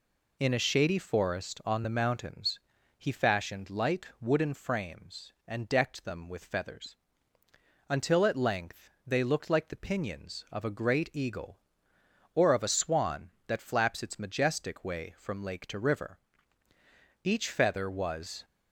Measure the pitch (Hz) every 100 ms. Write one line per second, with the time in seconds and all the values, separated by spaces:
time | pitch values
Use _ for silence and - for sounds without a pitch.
0 | _ _ _ _ 135 127 - 139 113 95
1 | - 113 92 90 - - - 110 110 117
2 | 117 123 - - 101 - _ _ _ _
3 | 143 - 120 104 - 98 95 98 120 180
4 | - - 113 151 151 139 - 117 90 -
5 | 92 - - _ - 117 113 131 127 -
6 | - 87 85 87 - 98 87 - - _
7 | _ _ _ _ _ _ _ _ _ 139
8 | - 170 208 131 123 95 85 - - _
9 | - 127 123 147 - 160 - - - 196
10 | 123 73 - - - 104 110 104 113 139
11 | 165 147 131 82 - - _ _ _ _
12 | _ _ _ - 175 123 104 - - 160
13 | 98 73 85 _ - 113 - 120 113 -
14 | 113 - 101 - 147 - - - 92 85
15 | 80 - - 98 98 92 - 101 123 143
16 | - - _ _ _ _ _ _ _ _
17 | _ _ 180 220 - - 113 98 98 95
18 | 90 80 - - - _ _